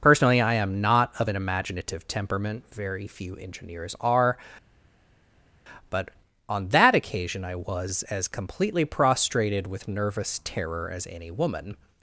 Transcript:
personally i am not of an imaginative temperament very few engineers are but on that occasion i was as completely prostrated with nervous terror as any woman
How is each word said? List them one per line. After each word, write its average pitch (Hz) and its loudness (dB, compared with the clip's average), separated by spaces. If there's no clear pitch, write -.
personally 143 8
i 113 4
am 101 0
not 117 4
of 110 2
an 104 -2
imaginative 92 -4
temperament 104 -4
very 98 -6
few 92 -10
engineers 87 -12
are 123 4
but 95 -4
on 98 -2
that 202 6
occasion 95 -2
i 90 -6
was 92 -6
as 98 -4
completely 175 -2
prostrated 110 2
with 95 -8
nervous 104 -4
terror 85 -6
as 90 -8
any 85 -12
woman 95 -4